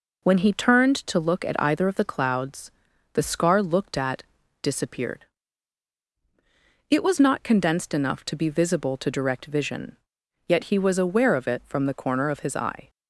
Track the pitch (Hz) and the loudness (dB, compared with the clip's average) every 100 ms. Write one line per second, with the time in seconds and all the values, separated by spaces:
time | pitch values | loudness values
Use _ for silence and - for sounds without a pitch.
0 | _ _ 180 185 208 - - 247 262 277 | _ _ 2 4 2 2 4 6 4 2
1 | - 180 160 180 - - 147 156 190 196 | -2 -2 0 -2 -2 -2 0 0 0 0
2 | 208 - 131 127 135 - - _ _ _ | -4 -2 -2 -2 -4 -10 -20 _ _ _
3 | _ - 151 - 170 196 190 175 - - | _ -4 -4 0 2 2 2 -2 -2 -4
4 | 131 131 - _ _ _ 147 - 131 - | -4 -6 -12 _ _ _ -6 -4 -6 -6
5 | 120 - _ _ _ _ _ _ _ _ | -8 -8 _ _ _ _ _ _ _ _
6 | _ _ _ _ _ _ _ _ _ 302 | _ _ _ _ _ _ _ _ _ 0
7 | 370 359 277 269 - 214 170 170 - 156 | 2 4 4 2 2 2 2 -2 -2 -2
8 | 135 - - 147 160 147 170 170 139 131 | -2 -4 -8 -4 -2 0 0 0 -2 -4
9 | 151 139 135 127 - 147 135 127 - - | -4 -2 -2 -4 -4 -4 -4 -8 -12 -16
10 | _ _ _ _ - 170 - 202 190 185 | _ _ _ _ -2 -2 2 0 2 0
11 | 180 208 254 143 123 123 - 147 139 135 | 0 2 2 2 0 -6 -4 -2 -2 -2
12 | 135 127 147 143 147 - 117 - - _ | -2 0 -2 -2 -4 -4 -6 -8 -20 _